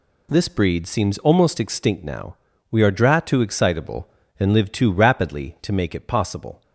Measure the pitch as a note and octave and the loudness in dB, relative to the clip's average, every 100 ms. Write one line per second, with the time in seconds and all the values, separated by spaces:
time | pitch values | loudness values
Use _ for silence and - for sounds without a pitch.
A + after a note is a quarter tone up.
0 | _ _ _ D3+ - - G2 F2 E2 - | _ _ _ -2 0 0 0 0 -4 -2
1 | G2+ G2+ D3+ F3 E3 - G#2+ - A#2 F#2 | -2 0 2 4 2 0 -8 -2 -2 -2
2 | D2+ A#1 G1+ - _ _ _ A2 G#2 G2 | -8 -10 -12 -18 _ _ _ 2 2 4
3 | B2 D#3+ - C3+ G#2+ - G2+ D#2+ C2+ A1+ | 2 2 0 0 0 0 0 0 -6 -12
4 | - _ _ _ G2 A2 G2+ - A#2+ F2+ | -12 _ _ _ 2 2 0 0 0 4
5 | A#2 C3 E2 C#2+ C#2 - - G2 F2 - | 4 4 -2 -4 -10 -12 -4 -4 -4 -8
6 | - A#2 G#2 - - - _ | -4 -4 -4 -8 -14 -18 _